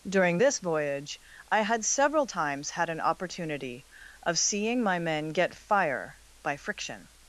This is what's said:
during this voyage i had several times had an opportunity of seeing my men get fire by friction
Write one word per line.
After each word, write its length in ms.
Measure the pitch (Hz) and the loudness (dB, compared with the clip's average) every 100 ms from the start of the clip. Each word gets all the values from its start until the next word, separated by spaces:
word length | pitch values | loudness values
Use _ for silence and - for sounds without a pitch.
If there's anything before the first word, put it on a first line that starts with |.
| 208 | 0
during 300 | 190 180 175 | 2 4 4
this 220 | 269 - | 4 2
voyage 600 | 180 156 147 139 147 - - - - | -2 0 0 -4 -8 -16 -18 -20 -2
i 80 | 208 | 0
had 240 | 208 233 | 2 0
several 420 | 208 - 285 302 262 | 0 2 4 4 0
times 440 | 180 151 139 143 | -2 -2 -2 -6
had 180 | - 170 | -2 -2
an 140 | 160 | 0
opportunity 840 | 135 160 180 - 160 143 135 120 - - - - | 0 0 -4 -6 -6 -6 -6 -10 -16 -20 -20 -6
of 160 | - 165 | -2 0
seeing 440 | - 208 214 247 | 0 0 0 0
my 160 | 214 175 | 2 0
men 300 | 165 151 156 | 0 -2 -2
get 260 | 160 175 | 0 0
fire 640 | - - 202 165 120 95 - - - | -2 2 2 4 0 -6 -16 -20 -8
by 140 | 156 143 | -6 -6
friction 540 | - - - 107 - - | -6 -8 -8 -12 -16 -20